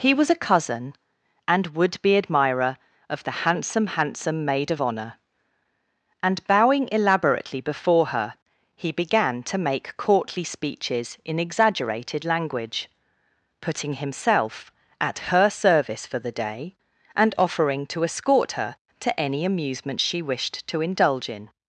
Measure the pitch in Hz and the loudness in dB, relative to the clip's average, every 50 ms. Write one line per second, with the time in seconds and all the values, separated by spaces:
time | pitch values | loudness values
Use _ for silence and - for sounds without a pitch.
0 | - 269 277 269 302 294 339 - - - 202 170 - - 120 117 123 139 - _ | 4 4 4 4 4 2 2 0 4 2 2 2 4 0 -6 -6 -6 -10 -12 _
1 | _ _ _ _ _ _ _ _ _ - 175 190 185 165 147 160 175 185 - - | _ _ _ _ _ _ _ _ _ 0 2 2 0 -2 0 0 0 0 0 0
2 | - 202 196 202 196 - 165 143 139 135 127 127 127 131 131 _ _ _ _ _ | 2 4 4 4 2 2 2 2 4 4 2 2 0 -2 -2 _ _ _ _ _
3 | _ _ 147 - - 135 123 - - 170 175 175 151 - - 226 220 185 - 165 | _ _ -8 -6 -6 -8 -6 0 0 0 0 0 -2 -2 0 0 0 0 0 0
4 | 151 147 - - - 170 160 160 151 143 139 139 143 - 165 147 139 123 113 110 | -2 -2 -2 -4 -4 -4 -2 -2 0 0 0 0 0 -2 -2 -2 -2 -2 -2 -4
5 | 110 117 - _ _ _ _ _ _ _ _ _ _ _ _ _ _ _ _ _ | -8 -10 -14 _ _ _ _ _ _ _ _ _ _ _ _ _ _ _ _ _
6 | _ _ _ _ - 185 190 - _ - 196 208 226 254 277 285 262 - - 220 | _ _ _ _ 0 0 0 -2 _ 2 4 4 6 4 4 2 0 0 0 2
7 | 208 202 190 185 - 147 123 117 - - - 131 - 151 147 - - 180 170 165 | 4 4 2 4 4 2 2 2 -2 -6 -8 -6 -6 -6 -8 -2 2 4 4 4
8 | 160 131 131 117 107 113 - _ _ _ _ _ _ _ _ _ - 160 151 - | 4 2 0 -4 -4 -4 -8 _ _ _ _ _ _ _ _ _ -6 -4 -2 -2
9 | 175 - - 220 185 131 120 120 120 - - 190 175 143 135 - - - - - | -2 2 2 2 2 2 -2 -4 -6 -4 -4 -2 0 0 -2 -2 -4 -10 -12 -6
10 | - - 202 185 - - - 185 165 - - _ - 147 - _ - - 127 120 | 2 4 4 4 2 -2 -6 -6 -6 -6 -6 _ -6 -6 -6 _ -6 -4 -2 -2
11 | 120 - - _ _ - 156 165 175 170 - - 220 220 196 - 180 110 107 113 | -4 -6 -12 _ _ -4 -2 -2 -2 -2 2 4 4 4 4 0 -4 -4 -4 -6
12 | 123 - - 147 147 165 165 165 165 151 131 120 113 113 - - - _ _ _ | -6 -6 -6 -4 -2 0 0 0 -2 -2 -4 -4 -6 -4 -8 -10 -10 _ _ _
13 | _ _ _ _ _ _ _ _ _ _ _ _ - 170 151 - - 147 143 123 | _ _ _ _ _ _ _ _ _ _ _ _ -6 -6 -4 -4 -6 -6 -6 -4
14 | 143 139 131 - - 240 214 160 113 110 - - - - _ _ _ _ _ _ | -4 -6 -6 -2 2 2 4 4 2 0 -6 -12 -18 -20 _ _ _ _ _ _
15 | 160 139 - - - - 180 180 196 208 - - - 196 170 156 139 - 110 - | -4 -2 -2 -6 -4 2 4 4 4 4 2 2 4 6 6 6 2 0 -8 -10
16 | - - - 123 113 123 113 - 113 107 107 117 143 185 _ _ _ _ _ _ | -8 -6 -8 -6 -6 -4 -4 -4 -6 -6 -6 -8 -12 -12 _ _ _ _ _ _
17 | _ _ _ - 220 220 - - 185 170 - - 160 139 135 139 143 - - 170 | _ _ _ 2 2 2 4 2 0 0 2 0 0 0 0 -2 -6 -6 -4 -2
18 | 165 165 - - - - 277 254 - - - - 113 110 123 _ _ _ _ _ | -2 -2 -4 -4 2 4 4 4 2 0 -4 -6 -6 -6 -8 _ _ _ _ _
19 | - 240 - - 151 139 139 143 165 190 196 175 151 135 131 - _ 139 127 - | -4 -4 -2 -2 -2 -2 -2 -2 0 0 0 0 -2 -4 -6 -6 _ -6 -4 -4
20 | - - - 175 165 139 127 - - - - - - - - 156 160 175 190 180 | -4 -4 -4 -4 -4 -4 -4 -4 -4 -8 -8 -10 -10 -6 -4 -2 -2 -2 2 2
21 | 190 151 135 127 - - 113 104 104 107 _ _ _ | 2 2 2 0 -4 -8 -10 -10 -12 -18 _ _ _